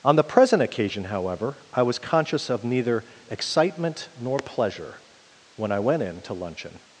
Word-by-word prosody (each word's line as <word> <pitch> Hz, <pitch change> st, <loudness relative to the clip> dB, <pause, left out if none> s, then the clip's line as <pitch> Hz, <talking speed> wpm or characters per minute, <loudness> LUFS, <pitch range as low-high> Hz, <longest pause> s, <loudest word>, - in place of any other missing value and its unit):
On 145 Hz, +2 st, +6 dB
the 155 Hz, -, +7 dB
present 245 Hz, -1 st, +6 dB
occasion, 100 Hz, -3 st, -1 dB
however, 95 Hz, +6 st, -4 dB, 0.2 s
I 125 Hz, -, +4 dB
was 120 Hz, 0 st, 0 dB
conscious 160 Hz, -2 st, 0 dB
of 125 Hz, -1 st, -1 dB
neither 120 Hz, -2 st, 0 dB, 0.2 s
excitement 165 Hz, 0 st, 0 dB
nor 130 Hz, +3 st, -2 dB
pleasure -, -, -4 dB, 0.5 s
when 110 Hz, -1 st, -4 dB
I 100 Hz, -, +1 dB
went 155 Hz, +10 st, +2 dB
in 90 Hz, -1 st, -8 dB
to -, -, -9 dB
luncheon. 90 Hz, -3 st, -11 dB
125 Hz, 165 wpm, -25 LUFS, 100-155 Hz, 0.5 s, the